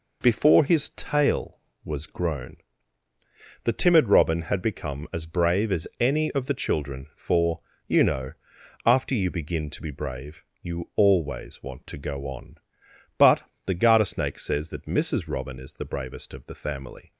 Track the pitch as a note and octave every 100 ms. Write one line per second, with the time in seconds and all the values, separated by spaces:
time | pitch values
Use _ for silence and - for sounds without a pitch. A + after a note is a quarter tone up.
0 | _ _ B2+ - D3+ E3 D3 D#3+ - -
1 | - D3 C3+ D2+ - _ _ _ F#2 D2
2 | - - E2+ C#2+ B1 - _ _ _ _
3 | _ _ _ _ - - - - F3+ E3+
4 | A#2 F#2+ D#2+ E2+ E2 G2 A2 - D2+ C#2
5 | D#2 E2+ D#2+ F2 E2+ F#2 G#2+ F2 - _
6 | A#2+ D3+ D#3 C#3+ C3 C#3 - E2 C#2 C2+
7 | C#2 _ - F2 E2+ E2 _ _ _ E3
8 | G#2 C2+ C2 - _ _ - _ A#2 C3
9 | - B2 F#2 E2+ D2+ E2 D2+ - D#2 C#2
10 | C#2 B1+ C#2+ - _ _ F2+ E2+ E2 -
11 | G2+ F#2 C#2+ A#1+ A1+ - C2+ C2 - D#2
12 | D2 C#2 C#2 B1+ A1+ D2 _ _ _ -
13 | _ _ C#3 D3 - _ - F2+ A2+ A2+
14 | G#2 - D2 - - D2 D#2 D#2 - G2+
15 | E3 A#2+ D#2+ C#2 C2 B1+ C2 - C#2+ C#2
16 | C2 C2 - C#2 C#2+ D2+ D2+ C#2 C2 G#1
17 | -